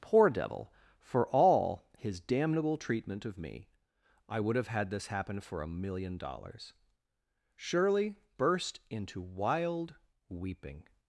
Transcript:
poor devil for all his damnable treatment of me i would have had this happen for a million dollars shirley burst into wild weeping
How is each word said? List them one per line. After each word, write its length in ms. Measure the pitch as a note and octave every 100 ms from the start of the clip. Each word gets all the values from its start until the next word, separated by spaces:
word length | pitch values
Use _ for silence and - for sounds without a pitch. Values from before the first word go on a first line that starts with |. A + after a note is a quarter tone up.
poor 280 | - A3 G#3
devil 440 | G2+ A1+ - - - - _
for 280 | - B2+ -
all 600 | C3 F#3 C3+ F2+ F2 _ -
his 220 | G#2+ F2+
damnable 580 | - B2+ D#3 D#3 D#3 D#3
treatment 480 | - A2+ - G2+
of 120 | A2+ F2+
me 320 | D#2 G#1+ - _ _ _ _ _ -
i 100 | A2
would 180 | G#2+ A#2+
have 120 | A2+
had 220 | A2+ G2+
this 180 | G2+ -
happen 320 | G2 G2 G2
for 220 | - F2
a 60 | D#2
million 500 | E2+ G2 F#2 F#2 F2+
dollars 560 | C#2+ A1+ G1+ - - _ _ _ _ _ _ _ _ -
shirley 600 | - E3+ G3 G3+ G#3+ G#3 _ -
burst 440 | C#3 F3+ - - _
into 320 | A2+ F#2+ G2
wild 760 | F2+ F#2 G#2 D#3 E3+ E3+ E3+ - _ _ _
weeping 600 | F2 F#2+ F2+ C#2+ C#2+ - _